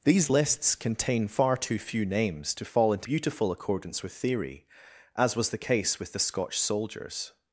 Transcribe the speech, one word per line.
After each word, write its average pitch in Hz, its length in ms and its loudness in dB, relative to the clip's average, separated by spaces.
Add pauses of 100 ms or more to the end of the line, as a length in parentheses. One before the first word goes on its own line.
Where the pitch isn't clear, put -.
These 185 280 6
lists - 420 4
contain 117 540 0
far 131 280 4
too 117 220 -4
few 107 300 -4
names 92 480 -2
to - 100 -8
fall 113 260 4
into 101 160 -2
beautiful 135 480 -2
accordance 87 500 -4
with 92 120 -10
theory, 85 520 -4 (520)
as 123 180 4
was 117 140 0
the - 80 -4
case - 420 0
with - 140 -8
the 101 60 -6
Scotch - 380 -2
soldiers. - 760 -4 (200)